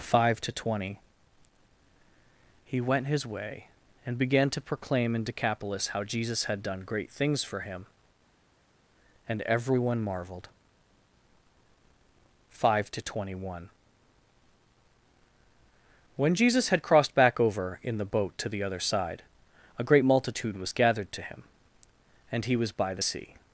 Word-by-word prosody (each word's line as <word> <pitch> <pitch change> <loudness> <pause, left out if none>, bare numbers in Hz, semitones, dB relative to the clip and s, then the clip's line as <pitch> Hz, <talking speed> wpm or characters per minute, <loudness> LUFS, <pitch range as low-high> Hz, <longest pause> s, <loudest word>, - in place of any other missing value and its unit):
Five 115 -1 +3
to - - -3
twenty 100 -3 -4 1.7
He 130 - -3
went 130 +2 0
his 145 -4 0
way, 105 -3 -9 0.4
and 120 0 -4
began 135 +1 +4
to 150 - -3
proclaim 130 -5 -1
in 115 - -1
Decapolis 105 -4 -3
how 100 - -3
Jesus 115 +2 -2
had 105 -1 -4
done 95 -2 -6
great 105 -2 -5
things 140 -2 0
for 100 - -7
him, 95 -1 -10 1.4
and 110 -3 -3
everyone 120 0 +1
marveled. 90 -2 -7 2.0
Five - - +2
to - - -6
twenty 95 -3 -7
one 90 0 -11 2.5
When 150 +6 +3
Jesus 245 +3 +5
had 185 -5 +3
crossed 150 -4 +6
back 125 -3 +7
over 95 -6 0
in 115 -4 -4
the 105 - -3
boat 100 -1 -1
to - - -3
the 100 -1 -4
other 95 -2 -5
side, - - -1 0.6
a 120 - -2
great 140 0 +7
multitude 130 -5 +2
was 95 0 -5
gathered 115 -6 +3
to - - -7
him; - - -12 0.9
and 115 -1 -2
he 125 0 +2
was 115 -3 -1
by 95 0 -2
the 95 0 -1
sea. - - -3
115 Hz, 140 wpm, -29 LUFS, 100-130 Hz, 2.5 s, back